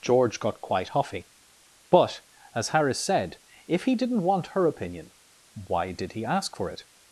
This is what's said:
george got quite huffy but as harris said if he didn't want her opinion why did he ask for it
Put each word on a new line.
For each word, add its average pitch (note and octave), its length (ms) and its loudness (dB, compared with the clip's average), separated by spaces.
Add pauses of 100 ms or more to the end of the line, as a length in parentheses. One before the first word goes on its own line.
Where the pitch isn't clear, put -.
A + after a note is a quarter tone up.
george B2 380 4
got - 220 -4
quite - 280 -2
huffy A#2+ 380 -4 (600)
but D3+ 320 4 (340)
as A#2 140 -2
harris D3 300 2
said - 380 -2 (300)
if E3 180 0
he C4 100 4
didn't A#3+ 280 0
want F#3 240 2
her F#3+ 180 0
opinion F2 460 -4 (420)
why F#2 380 -2
did F2+ 220 -6
he A2 120 -6
ask F3 320 -4
for F2+ 160 -4
it - 140 -14 (280)